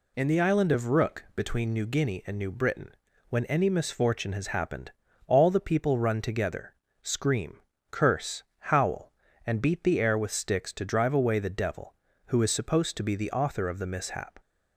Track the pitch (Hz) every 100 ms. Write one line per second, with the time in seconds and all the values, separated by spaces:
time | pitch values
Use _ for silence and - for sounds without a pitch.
0 | _ - 135 165 175 202 185 127 120 151
1 | 123 - - - - 120 113 113 107 139
2 | 139 92 - 101 98 92 127 - - _
3 | _ _ _ 120 120 151 196 180 - -
4 | 120 117 101 98 92 95 82 67 64 _
5 | _ _ - 131 170 190 - 156 151 127
6 | 113 110 113 110 98 - - _ _ _
7 | - - 139 127 80 - _ _ _ -
8 | 143 82 - - _ _ - 147 110 -
9 | - _ _ _ - 110 139 175 180 165
10 | 113 110 104 - - 95 - - 101 110
11 | 120 147 123 107 98 98 92 - - _
12 | _ _ _ 120 110 - - 160 170 -
13 | 107 101 107 123 143 - 90 90 92 92
14 | - - - - _ _ _